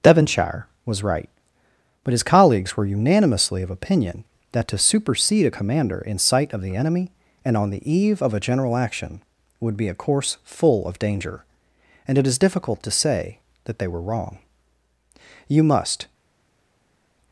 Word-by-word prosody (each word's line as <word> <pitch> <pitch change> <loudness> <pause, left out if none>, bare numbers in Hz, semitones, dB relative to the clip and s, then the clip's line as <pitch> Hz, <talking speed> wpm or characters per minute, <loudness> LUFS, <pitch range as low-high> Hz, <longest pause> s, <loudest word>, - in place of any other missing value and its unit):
Devonshire 160 -2 +5 0.2
was 105 -3 -4
right; 100 -6 -3 0.7
but 130 - -3
his 120 -2 +2
colleagues 160 - +5
were 105 - -1
unanimously 105 - +2
of 95 - -7
opinion 105 - -2 0.3
that 120 -3 -2
to 105 - -5
supersede 210 - +4
a - - +2
commander 125 +10 -2
in 105 -3 -8
sight 130 +9 +3
of 110 - -6
the 95 0 -7
enemy, 175 +7 -1 0.3
and 120 -4 0
on 105 -1 -1
the 100 +9 -7
eve 200 +3 +1
of 125 - 0
a 105 - -2
general 125 +3 -1
action, 125 -4 -5 0.4
would 115 -2 -4
be 110 -1 -3
a 90 - -7
course 140 -2 -2
full - - +1
of 90 +1 -10
danger, 105 -3 -5 0.6
and 135 0 0
it 140 - +4
is 130 -1 +2
difficult 185 - 0
to - - -9
say - - 0 0.3
that - - -9
they 95 - -4
were 85 -1 -8
wrong. 105 0 -7 1.1
"You 155 +2 +5
must 145 -3 +1
120 Hz, 165 wpm, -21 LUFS, 100-155 Hz, 1.1 s, Devonshire